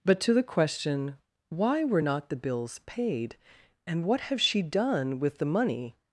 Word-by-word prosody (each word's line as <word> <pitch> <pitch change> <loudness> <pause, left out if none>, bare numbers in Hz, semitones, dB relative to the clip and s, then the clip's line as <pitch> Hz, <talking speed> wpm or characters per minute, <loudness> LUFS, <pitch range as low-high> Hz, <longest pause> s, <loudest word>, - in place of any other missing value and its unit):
But 190 +1 +5
to 235 - +5
the 250 +2 +5
question: 145 - -1 0.3
why 230 - +1
were 210 - +3
not 145 -1 -1
the 150 - -3
bills 120 -3 -5
paid, 175 - -4 0.5
and 170 0 -2
what 240 +7 +2
have 270 -4 -3
she 215 -3 +5
done 150 - 0
with 145 0 -1
the 155 - 0
money 150 - -1
160 Hz, 175 wpm, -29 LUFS, 140-225 Hz, 0.5 s, But